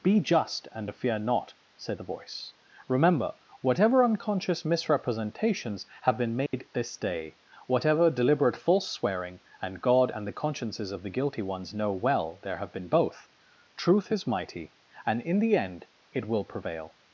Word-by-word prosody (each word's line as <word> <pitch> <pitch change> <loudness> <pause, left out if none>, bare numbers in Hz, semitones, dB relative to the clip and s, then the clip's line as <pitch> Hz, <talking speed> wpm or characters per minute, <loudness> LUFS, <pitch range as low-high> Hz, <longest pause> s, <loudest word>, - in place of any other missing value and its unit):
"Be 200 +4 +6
just 170 -5 +1
and 105 -2 -7
fear 115 -4 -1
not," 120 +3 -1 0.2
said - - -6
the - - -13
voice. - - -8 0.3
"Remember, 140 +1 +3 0.3
whatever 215 - +6
unconscious 205 -6 0
misrepresentations 135 - -1
have 125 -2 +2
been 115 -1 0
made 130 -1 -3
this 120 -1 -3
day, 80 -1 -5 0.3
whatever 155 +6 +4
deliberate 125 +1 +3
false 185 +3 +2
swearing 90 -2 -3 0.2
(and 95 -1 -7
God 125 0 +5
and 105 -1 -6
the - - -6
consciences 115 -9 -4
of 100 - -7
the 100 -3 -8
guilty 135 -3 -1
ones 95 -1 -6
know 105 -1 -1
well 95 - 0
there - - -4
have - - -8
been 90 -2 -8
both), - - +1 0.5
truth 190 +4 +3
is 210 -8 -1
mighty, 85 -9 -4 0.3
and 115 +2 +1
in 175 +9 +1
the 220 -1 +5
end 90 - -3 0.2
it 105 - -4
will 110 -2 0
prevail." 80 -4 -8
125 Hz, 160 wpm, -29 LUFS, 105-165 Hz, 0.5 s, Be